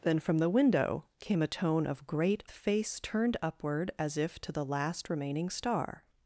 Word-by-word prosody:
Then 160 -2 +3
from 160 0 +2
the 165 +1 +4
window 255 +6 +4
came 200 -6 +1
a 155 - +3
tone 160 -1 +1
of 140 -1 -5
great 175 +7 +1
face 215 +1 -1
turned 230 +2 +1
upward 160 +1 -2
as 155 -1 -2
if 155 +2 -1
to - - -7
the 150 -2 -2
last 145 +5 -3
remaining 155 +2 -2
star. 240 +4 -2
160 Hz, 180 wpm, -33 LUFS, 150-195 Hz, -, the